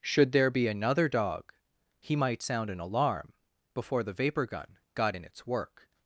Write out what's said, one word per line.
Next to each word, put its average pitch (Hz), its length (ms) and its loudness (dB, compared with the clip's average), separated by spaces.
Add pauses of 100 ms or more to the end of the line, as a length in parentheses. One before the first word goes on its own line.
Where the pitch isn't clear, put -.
Should 139 280 4
there 135 180 6
be 127 180 2
another 117 400 2
dog, 104 460 -2 (460)
he - 160 -2
might 131 260 0
sound 113 280 -2
an 90 100 -6
alarm 98 540 -2 (400)
before 123 280 -2
the 101 120 -6
vapor 139 320 -2
gun - 320 -12 (160)
got 104 240 0
in 87 100 -12
its - 220 -18
work. - 420 -6 (160)